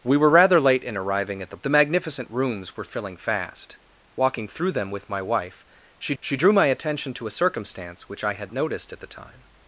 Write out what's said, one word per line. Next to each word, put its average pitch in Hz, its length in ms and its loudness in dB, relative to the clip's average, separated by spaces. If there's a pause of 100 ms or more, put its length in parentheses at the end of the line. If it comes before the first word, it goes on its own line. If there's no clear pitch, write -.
"We 131 140 4
were 151 120 6
rather 180 300 6
late 131 240 4
in 110 140 -4
arriving 98 440 -2
at 92 100 -10
the. 95 120 -12
The 131 60 -2
magnificent 147 600 0
rooms 113 460 -4
were 101 80 -8
filling 98 320 -8
fast. - 600 -4 (380)
Walking 127 320 0
through - 240 -4
them 101 220 -2
with 98 180 -8
my 98 120 -2
wife, 95 440 -4 (320)
she - 220 -6
she - 160 -4
drew 156 180 4
my 196 140 6
attention 143 480 -2
to 117 120 -8
a 104 40 -4
circumstance 98 800 -4
which 101 160 -8
I 104 100 0
had 98 180 -8
noticed 127 400 -4
at - 80 -14
the - 80 -14
time. - 360 -18 (240)